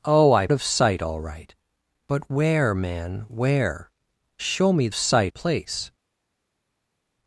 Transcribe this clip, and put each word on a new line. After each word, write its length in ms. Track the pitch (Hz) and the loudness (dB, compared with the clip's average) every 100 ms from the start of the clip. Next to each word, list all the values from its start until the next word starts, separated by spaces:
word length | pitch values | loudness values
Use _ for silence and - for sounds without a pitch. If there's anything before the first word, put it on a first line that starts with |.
"Oh, 280 | - 151 147 | 4 6 6
I 140 | 113 95 | 6 2
of 100 | 139 | 0
sight, 400 | - - 120 90 | 0 2 2 2
all 200 | 82 80 | -4 -6
right." 340 | 78 80 78 _ _ _ _ _ | -8 -12 -18 _ _ _ _ _
"But 240 | _ 143 - | _ -6 -4
where, 460 | 139 156 156 127 | -2 0 2 0
man, 520 | 95 92 87 85 98 107 | 0 -2 -4 -6 -10 -10
where? 600 | 113 131 139 104 - - _ _ _ _ | -4 0 2 0 -4 -14 _ _ _ _
Show 380 | _ - - 190 | _ -8 0 2
me 160 | 175 117 | 2 0
sight 400 | - - 127 95 | -2 0 0 0
place." 640 | - 175 135 - - - _ _ _ _ _ _ _ _ _ _ _ _ _ | -4 -4 -4 -6 -10 -10 _ _ _ _ _ _ _ _ _ _ _ _ _